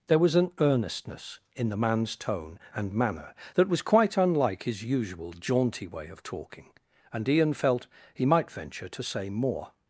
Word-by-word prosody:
There 160 -2 +6
was 175 -1 +4
an 175 0 +4
earnestness 130 - -1 0.2
in 120 -2 -1
the 100 - -5
man's 115 0 0
tone 85 -6 -6
and 100 -2 -5
manner 105 - -2 0.2
that 180 +1 +5
was 170 -3 0
quite 215 -1 +5
unlike 145 - +2
his 115 -4 -4
usual 100 -9 -4
jaunty 125 +7 -1
way - - -11
of - - -17
talking - - -12 0.4
and 110 +2 -5
Ian 155 +1 +4
felt 125 -3 +1 0.3
he 130 - -1
might 165 +2 +4
venture - - -11
to - - -8
say 100 - -5
more. 120 +5 -3
125 Hz, 175 wpm, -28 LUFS, 105-155 Hz, 0.4 s, There